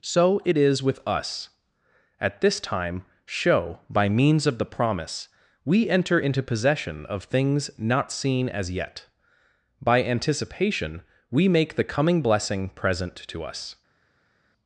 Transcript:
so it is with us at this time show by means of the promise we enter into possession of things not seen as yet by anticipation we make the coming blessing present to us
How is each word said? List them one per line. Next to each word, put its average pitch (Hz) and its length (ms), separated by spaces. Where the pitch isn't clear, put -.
so 185 440
it 175 120
is 139 240
with 131 260
us - 420
at - 220
this 202 180
time 90 460
show 90 540
by 104 200
means 143 380
of 127 100
the 107 80
promise 101 640
we 208 260
enter 175 300
into 135 220
possession 113 640
of 98 180
things 139 560
not 120 340
seen 127 360
as 92 240
yet - 360
by 120 220
anticipation 120 1000
we 175 180
make 160 260
the 113 100
coming 165 360
blessing 104 480
present 90 460
to - 280
us - 340